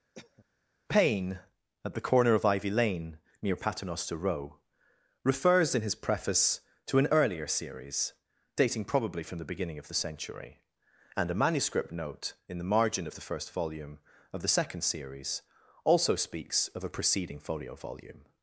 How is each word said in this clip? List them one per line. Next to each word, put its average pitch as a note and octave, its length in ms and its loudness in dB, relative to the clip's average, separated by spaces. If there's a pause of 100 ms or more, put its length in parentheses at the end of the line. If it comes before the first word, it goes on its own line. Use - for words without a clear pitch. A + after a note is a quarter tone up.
(880)
Payne, F#2+ 500 4 (440)
at G2 120 -4
the - 120 -4
corner B2 260 8
of G#2+ 120 4
Ivy G2+ 260 4
Lane, F2+ 460 0 (240)
near G2 140 2
Paternoster F2+ 600 -4
Row," D#2+ 440 -4 (640)
refers F3 500 4
in A#2+ 80 2
his G#2+ 140 -4
preface - 640 0 (260)
to C3+ 140 4
an C#3+ 80 4
earlier F#2+ 400 2
series, C#2 640 -6 (420)
dating A#2+ 300 2
probably E2+ 380 0
from E2+ 160 -6
the D#2+ 120 -6
beginning E2+ 280 -4
of - 80 -14
the - 80 -10
century, - 640 -6 (580)
and F2 140 0
a F2 40 0
manuscript C3+ 560 0
note D#2+ 420 -8 (140)
in F2 120 -6
the F2+ 100 -4
margin G#2+ 380 2
of D#2 80 -8
the - 80 -12
first - 280 -6
volume D#2 500 -6 (340)
of F2 80 -6
the - 120 2
second D3+ 280 0
series C#2 600 -6 (440)
also D#3 300 4
speaks - 520 -4
of F2+ 160 -8
a F#2 60 -4
preceding F2 500 -2
folio C2+ 360 -6
volume. - 500 -12 (160)